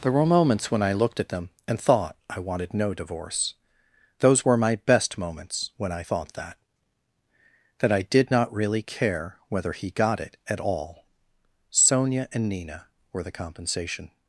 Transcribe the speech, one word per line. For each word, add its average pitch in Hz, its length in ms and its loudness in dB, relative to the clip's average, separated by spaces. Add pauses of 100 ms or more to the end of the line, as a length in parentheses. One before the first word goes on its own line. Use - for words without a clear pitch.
There 131 100 2
were 143 140 4
moments 160 460 4
when 110 100 2
I 98 120 2
looked 110 260 2
at 95 100 -4
them 87 220 -6 (160)
and 113 120 -2
thought 104 360 4 (120)
I - 120 -10
wanted 90 340 -4
no 104 220 0
divorce. 82 580 -6 (680)
Those 131 280 6
were 127 100 6
my 113 220 2
best - 400 2
moments... 82 580 -8
when 95 160 -6
I 87 120 -6
thought 85 320 -6
that., 85 240 -14 (1200)
that 113 120 2
I 98 120 2
did 131 280 4
not 120 240 0
really 107 300 -2
care 90 540 -4 (120)
whether 90 220 -4
he 92 200 -8
got 110 280 0
it - 180 -12 (120)
at 104 100 -4
all. 80 480 -6 (640)
Sonia 131 640 2
and 110 140 0
Nina 85 380 -8 (260)
were 90 100 -6
the 87 160 -12
compensation." 85 720 -8 (180)